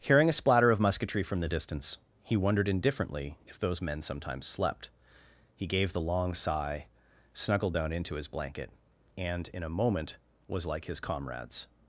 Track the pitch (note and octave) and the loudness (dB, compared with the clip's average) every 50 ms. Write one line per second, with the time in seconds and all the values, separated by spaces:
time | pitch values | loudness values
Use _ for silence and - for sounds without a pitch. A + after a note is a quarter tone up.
0 | - - C#3 C#3+ D#3 E3 D#3 - - C3+ B2 A#2+ A#2+ A#2+ A2+ G2+ G#2 G2 G2 - | 4 6 6 8 8 6 4 4 4 6 6 8 8 6 6 6 4 4 4 2
1 | A2+ G2+ - G#2 F#2 - G2+ F2+ E2+ D#2+ E2 D2+ - - D#2+ D2 - - - - | -2 -2 -2 -4 -2 -2 -2 -2 0 0 0 -2 -2 -4 -6 -2 -2 -2 -4 -4
2 | _ _ _ _ _ - A#2 G2+ F#2 G2 G#2+ G#2 G2 G2+ F#2+ F#2 E2+ C3+ C#3 - | _ _ _ _ _ 0 0 2 4 4 4 4 2 2 0 2 2 0 0 0
3 | E2+ - - D2 C#2+ D2 D#2+ _ _ - - - - F#2 F2+ E2+ F2+ D#2 D2+ D2+ | -6 -4 -4 -8 -8 -8 -10 _ _ -20 -8 -4 -2 -2 -2 -2 -4 -4 -4 -4
4 | D2+ - - D2 - D2 C2 C#2 C#2+ - - - G2 D2+ - - - - _ _ | -4 -4 -4 -6 -6 -8 -8 -4 -4 -4 -2 0 0 -2 -2 -4 -16 -20 _ _
5 | _ _ - - - - _ _ _ _ _ _ G2 D#2+ F#2+ F#2+ G2 F#2 - F2+ | _ _ -20 -20 -20 -20 _ _ _ _ _ _ -4 0 2 2 0 2 0 -2
6 | E2 D#2+ F2 F#2 F2+ F2+ F2 - - F2 D#2 D2+ D2 D2 D2 D2+ - - _ _ | 0 0 0 0 0 0 0 0 0 0 0 -2 -2 -4 -6 -6 -10 -14 _ _
7 | _ _ _ _ _ _ _ - - - G#2 G2+ G#2 F#2 E2 E2+ D#2 D#2 D#2+ F2 | _ _ _ _ _ _ _ -2 0 0 2 2 0 0 0 -2 -2 -2 -2 -2
8 | E2+ - E2 D2 D2+ - - D#2 D2 C#2 C#2+ - C2+ - - _ _ _ _ _ | -4 -4 -4 -6 -8 -6 -6 -8 -8 -6 -8 -10 -10 -10 -14 _ _ _ _ _
9 | _ _ _ - F#2 F2 F2 F2 E2 - - F#2 E2+ D#2+ E2 F#2 A#2 B2 G2+ E2 | _ _ _ -8 -6 -4 -4 -4 -6 -8 -8 -8 -8 -6 -2 0 0 2 0 0
10 | D#2 - - _ _ _ _ _ _ - F#2+ F#2 E2 D#2+ D2+ D#2 - - E2 - | -2 -6 -10 _ _ _ _ _ _ -6 -6 -4 -4 -4 -6 -6 -6 -6 -6 -6
11 | - - E2+ C#2+ C#2 C2 B1 B1 A#1+ A#1 - - - _ _ _ _ | -4 -4 -4 -4 -4 -8 -8 -10 -10 -8 -10 -10 -10 _ _ _ _